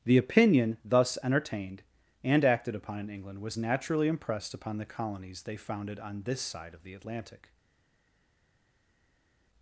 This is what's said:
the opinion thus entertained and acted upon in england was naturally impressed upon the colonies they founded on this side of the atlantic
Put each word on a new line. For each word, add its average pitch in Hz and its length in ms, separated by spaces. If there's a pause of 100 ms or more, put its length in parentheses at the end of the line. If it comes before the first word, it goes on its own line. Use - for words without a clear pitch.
the 123 140
opinion 127 640
thus 123 400
entertained 107 600 (400)
and 143 200
acted 120 320
upon 104 240
in 104 100
england 98 320
was 110 160
naturally 135 500
impressed 156 460
upon 107 240
the 107 80
colonies 95 580
they 107 140
founded 104 420
on 101 240
this 127 180
side 82 320
of 85 100
the 92 100
atlantic 110 580 (2000)